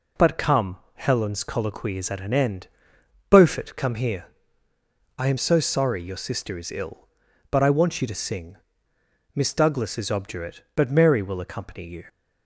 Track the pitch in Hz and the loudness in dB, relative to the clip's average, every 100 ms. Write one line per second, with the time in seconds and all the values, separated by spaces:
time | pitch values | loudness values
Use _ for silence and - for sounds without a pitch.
0 | _ - 170 - - 135 95 95 _ - | _ 2 2 2 0 2 0 -8 _ -8
1 | - 123 104 101 - - 107 - 110 95 | 0 0 0 -4 -6 -4 -4 -4 -6 -6
2 | 92 95 98 135 127 92 - _ _ _ | -6 -6 -2 0 0 -4 -14 _ _ _
3 | _ _ _ 196 170 - - - 127 113 | _ _ _ 8 8 4 -10 -4 -4 -2
4 | 123 92 - _ _ _ _ _ _ _ | -4 -4 -10 _ _ _ _ _ _ _
5 | _ - 131 131 - 170 - - 135 98 | _ -4 -2 0 2 2 2 0 0 -2
6 | 87 92 - 120 - 90 85 92 82 - | -6 -10 -6 -8 -6 -8 -8 -6 -8 -10
7 | _ _ _ _ _ 139 139 143 175 - | _ _ _ _ _ 2 2 4 2 0
8 | 117 98 - 98 82 - _ _ _ _ | -4 -4 -6 -6 -8 -20 _ _ _ _
9 | _ _ _ 143 135 - 156 135 110 - | _ _ _ -4 -2 2 2 2 -4 -4
10 | 104 101 98 90 85 - _ - 127 143 | -2 -4 -4 -10 -10 -12 _ -2 2 4
11 | 165 127 95 92 87 - 92 - 85 85 | 4 4 -2 -6 -6 -10 -12 -14 -12 -12
12 | - _ _ _ | -16 _ _ _